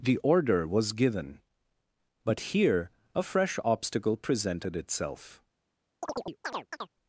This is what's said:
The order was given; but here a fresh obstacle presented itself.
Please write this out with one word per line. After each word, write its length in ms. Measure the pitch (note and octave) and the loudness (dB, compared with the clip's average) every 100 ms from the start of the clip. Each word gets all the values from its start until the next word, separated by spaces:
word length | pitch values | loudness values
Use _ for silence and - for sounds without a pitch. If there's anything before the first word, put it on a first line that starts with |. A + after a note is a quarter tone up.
The 160 | C3 B2 | 2 2
order 420 | C3+ F3+ C3+ F2+ | 4 4 4 2
was 280 | D#2+ G2+ A2 | 2 0 0
given; 480 | A2 C3 G2+ C#2 C#2 _ _ _ _ _ _ _ _ | 0 0 0 -8 -14 _ _ _ _ _ _ _ _
but 320 | - A2+ - | -2 -2 0
here 340 | G3 F#3 F2+ E2+ _ _ | 2 4 2 0 _ _
a 80 | F#3 | -4
fresh 380 | F#3 F#3+ F#3+ - | 0 0 0 0
obstacle 500 | A#2 A2+ - A#2 A2 | 0 0 0 0 0
presented 600 | A2 - B2 G2+ F2 F#2+ E2+ | -2 0 0 0 -4 -4 -6
itself. 680 | D2+ - D#2 B1+ - - _ _ _ _ _ _ - B3+ F#3 C#3 D4+ A#3+ - D4+ F#3+ _ | -6 -6 -4 -6 -16 -20 _ _ _ _ _ _ -8 -8 -10 -10 -8 -8 -8 -14 -14 _